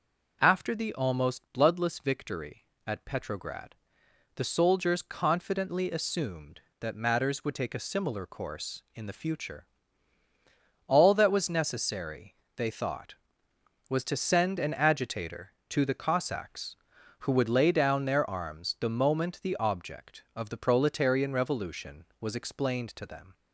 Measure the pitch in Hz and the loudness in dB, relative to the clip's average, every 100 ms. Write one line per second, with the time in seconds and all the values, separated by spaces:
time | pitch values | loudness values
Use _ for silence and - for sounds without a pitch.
0 | _ _ _ _ 156 190 - 220 220 - | _ _ _ _ 4 4 0 -2 -4 0
1 | 131 127 127 - _ 123 151 175 170 - | 0 2 0 0 _ 6 6 6 -2 -2
2 | 139 131 - 90 76 - _ _ - 107 | -2 -4 -4 -8 -8 -14 _ _ -8 -8
3 | - 135 - 101 80 - - _ _ _ | -4 -6 -4 -8 -6 -10 -14 _ _ _
4 | _ _ _ - 127 - 170 185 180 175 | _ _ _ -6 -4 2 4 4 2 -2
5 | - - 165 175 - 190 190 185 180 170 | -4 -2 0 0 -2 -4 -2 -4 -4 -4
6 | - 175 123 82 73 - _ _ 113 104 | -4 -4 -4 -6 -14 -20 _ _ -8 -2
7 | 117 117 135 139 147 135 123 131 - 196 | 0 2 0 -2 -6 -4 -4 -4 -4 -2
8 | 180 104 90 - 82 76 - - _ - | -2 -4 -8 -8 -8 -6 -10 -12 _ -12
9 | 107 - 160 160 - - _ _ _ _ | -10 -6 -6 -4 -8 -12 _ _ _ _
10 | _ _ _ _ _ _ _ _ - 139 | _ _ _ _ _ _ _ _ 4 8
11 | 180 202 208 202 190 165 151 120 - 101 | 8 8 4 4 0 -2 -2 -4 -6 -6
12 | 80 78 - _ _ - 117 - 101 69 | -8 -10 -14 _ _ -4 -4 -2 -4 -4
13 | - - _ _ _ _ _ _ _ 131 | -12 -20 _ _ _ _ _ _ _ -2
14 | - 135 - 180 180 190 151 147 156 147 | 0 -4 2 2 2 0 -2 2 2 2
15 | 127 107 82 - 90 _ _ - 131 127 | -2 -4 -6 -8 -14 _ _ 0 0 0
16 | - 175 - - - - - - _ _ | 0 0 -2 -8 -8 -12 -14 -14 _ _
17 | - _ - 127 113 123 160 165 139 139 | -20 _ 0 2 4 4 4 4 2 2
18 | 135 139 - 92 82 80 87 - 117 113 | 2 0 0 -4 -6 -8 -10 -4 -2 2
19 | 139 156 175 - 185 - 110 92 - 76 | 2 2 -2 -4 -4 0 0 0 -6 -12
20 | - - _ - 110 113 - 123 147 - | -12 -20 _ -8 -8 -2 4 4 4 2
21 | 131 131 139 131 127 131 92 - - 76 | 2 4 2 0 0 -2 -2 -6 -12 -16
22 | - _ 110 113 - - 135 127 117 - | -20 _ -6 -4 -8 -2 -2 -2 -6 -10
23 | 95 80 87 - _ | -12 -12 -16 -20 _